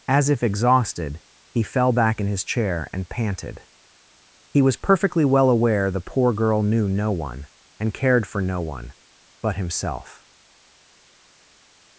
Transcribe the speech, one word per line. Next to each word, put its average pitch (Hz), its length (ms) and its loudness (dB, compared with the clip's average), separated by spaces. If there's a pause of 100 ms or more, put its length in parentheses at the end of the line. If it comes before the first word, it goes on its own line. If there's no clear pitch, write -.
As 139 220 2
if 139 140 2
exhausted, 104 760 0 (320)
he 117 100 0
fell 127 280 0
back 113 300 2
in 101 80 -2
his 101 160 -4
chair 92 480 -2
and 92 180 -6
panted. 92 520 -6 (880)
He 143 100 4
was 131 140 4
perfectly 175 500 0
well 135 240 4
aware 110 420 2
the 90 80 -2
poor 123 340 0
girl 110 300 2
knew 107 240 2
no 104 240 0
one, 71 360 -6 (320)
and 110 140 -2
cared 127 320 2
for 101 160 -4
no 92 200 -2
one, 65 320 -8 (480)
but 101 140 -2
himself. 85 680 -6 (1700)